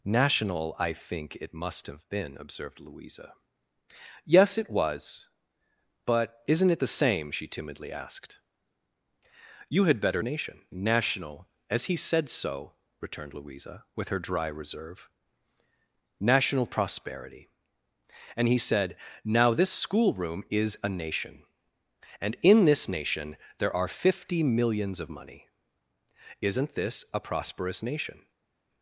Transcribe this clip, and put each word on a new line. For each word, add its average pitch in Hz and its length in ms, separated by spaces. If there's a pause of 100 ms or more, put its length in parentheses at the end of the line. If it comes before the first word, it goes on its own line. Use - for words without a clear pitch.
'National, 101 760
I 85 140
think 78 420
it - 180
must 82 340
have 73 220
been,' 78 280
observed 73 420
Louisa. 76 540 (920)
'Yes, 180 320
it 226 120
was., 78 580 (760)
But 117 440
isn't 175 240
it 170 80
the - 180
same?' 90 320
she - 180
timidly 76 440
asked. - 480 (1300)
'You 196 140
had 135 180
better 92 220
nation, 135 500
National, 92 760 (240)
as 120 140
he 175 120
said 156 320
so,' 69 440 (280)
returned 73 320
Louisa, 71 500 (120)
with 107 140
her 98 100
dry 87 260
reserve. 78 640 (1120)
'National 127 480
Prosperity. 65 800 (880)
And 117 120
he 123 120
said, 101 360 (300)
Now, 117 300
this 175 160
schoolroom 98 800
is 107 320
a 104 60
Nation. 80 560 (760)
And 107 220
in 208 220
this 147 220
nation, 76 480 (220)
there - 180
are 90 120
fifty - 560
millions 113 560
of 78 120
money. 69 400 (920)
Isn't 107 340
this 95 380
a 107 80
prosperous 90 600
nation? 135 440 (560)